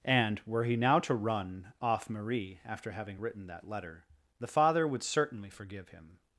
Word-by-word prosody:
And, 115 Hz, -5 st, +4 dB
were 115 Hz, +1 st, 0 dB
he 120 Hz, 0 st, +2 dB
now 130 Hz, +7 st, +6 dB
to 175 Hz, -, 0 dB
run 105 Hz, -2 st, -3 dB
off 115 Hz, -2 st, 0 dB
Marie, 105 Hz, -3 st, -4 dB
after -, -, -8 dB
having 105 Hz, -2 st, -10 dB
written 105 Hz, -4 st, -7 dB
that 85 Hz, +2 st, -14 dB
letter, 90 Hz, -5 st, -9 dB, 0.4 s
the 120 Hz, -, -7 dB
father 160 Hz, +2 st, +5 dB
would 125 Hz, -5 st, -3 dB
certainly 120 Hz, -10 st, 0 dB
forgive 100 Hz, -2 st, -14 dB
him. 85 Hz, +1 st, -22 dB
110 Hz, 180 wpm, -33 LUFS, 95-120 Hz, 0.4 s, now